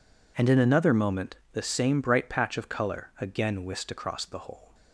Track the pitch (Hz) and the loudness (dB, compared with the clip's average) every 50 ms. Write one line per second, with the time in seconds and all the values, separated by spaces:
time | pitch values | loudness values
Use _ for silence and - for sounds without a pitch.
0 | _ _ _ _ _ _ _ - 120 123 131 131 123 123 135 160 170 170 120 110 | _ _ _ _ _ _ _ 0 4 6 6 6 6 6 4 4 4 4 4 4
1 | 107 101 95 95 92 - - _ _ _ - 110 - - - - 123 131 143 143 | 2 0 -2 -2 -6 -8 -12 _ _ _ -8 -6 -6 -4 -2 0 0 2 0 0
2 | 131 123 120 127 - - - 135 120 - - 127 110 _ - - 110 101 87 85 | 2 2 2 2 2 -2 -2 -2 -2 -2 -4 -8 -8 _ -6 -4 -4 -4 -4 -8
3 | - - _ - 107 95 - - 110 107 104 95 90 92 92 - - - 95 - | -10 -16 _ -8 -8 -6 -2 -2 -2 -2 -2 -4 -6 -8 -8 -8 -8 -10 -10 -8
4 | - 92 87 - - - - 90 - - - - - _ _ _ _ _ | -8 -8 -8 -8 -10 -10 -12 -14 -12 -14 -18 -18 -20 _ _ _ _ _